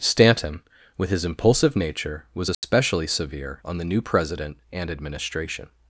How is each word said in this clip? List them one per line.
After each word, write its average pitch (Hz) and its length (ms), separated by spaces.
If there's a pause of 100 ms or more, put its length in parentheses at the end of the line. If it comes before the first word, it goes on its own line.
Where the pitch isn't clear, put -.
Stanton, 113 600 (340)
with 92 140
his 87 120
impulsive 107 540
nature, 78 580
was 90 160
especially 92 600
severe 69 560
on 87 140
the 85 80
new 95 160
President 78 560 (120)
and 87 220
Administration. 76 800 (200)